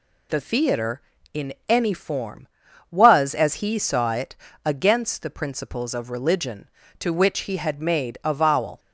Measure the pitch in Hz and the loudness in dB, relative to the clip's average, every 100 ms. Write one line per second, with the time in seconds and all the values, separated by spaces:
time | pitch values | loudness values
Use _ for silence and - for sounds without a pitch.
0 | _ _ _ 151 - 247 302 135 113 120 | _ _ _ -6 -2 0 0 0 -2 -6
1 | _ _ _ 156 139 - - 233 226 180 | _ _ _ -8 -8 -10 0 2 2 -4
2 | - 143 110 - 131 _ _ - _ 170 | -4 -6 -6 -10 -20 _ _ -20 _ 6
3 | 233 165 139 - 151 - 208 220 - 127 | 8 8 4 2 0 0 -4 -4 -2 0
4 | 117 113 135 - - - 156 139 190 240 | 0 -2 -6 -12 -20 -6 -4 0 2 2
5 | 233 - 156 - 143 131 123 123 120 123 | -2 -8 -10 -8 -8 -8 -8 -6 -4 -6
6 | 120 123 139 185 139 101 - _ _ _ | -6 -2 0 0 -2 -8 -14 _ _ _
7 | 175 165 190 - - 185 156 143 160 165 | -4 2 2 0 -6 -4 -4 -4 -2 0
8 | 127 120 156 143 156 143 101 82 _ | -2 -4 -4 2 2 2 -2 -12 _